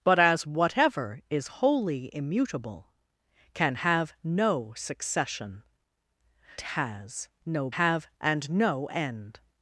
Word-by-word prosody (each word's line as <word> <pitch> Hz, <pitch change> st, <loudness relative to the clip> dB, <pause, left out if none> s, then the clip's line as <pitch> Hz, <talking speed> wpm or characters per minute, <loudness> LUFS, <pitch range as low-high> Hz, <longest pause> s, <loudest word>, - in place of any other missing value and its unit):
But 185 Hz, 0 st, +7 dB
as 170 Hz, -2 st, +7 dB
whatever 165 Hz, -, +2 dB
is 145 Hz, -3 st, -2 dB
wholly 200 Hz, -, +1 dB
immutable 150 Hz, -, -3 dB, 0.6 s
can 155 Hz, -5 st, +2 dB
have 165 Hz, +1 st, +2 dB
no 165 Hz, -, +1 dB
succession, 100 Hz, -1 st, -4 dB, 1.0 s
has 105 Hz, +2 st, -5 dB, 0.2 s
no 150 Hz, -5 st, -3 dB
have, 165 Hz, -1 st, +2 dB
and 150 Hz, -1 st, 0 dB
no 180 Hz, -7 st, +2 dB
end. 115 Hz, -10 st, -6 dB
155 Hz, 100 wpm, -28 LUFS, 130-170 Hz, 1.0 s, But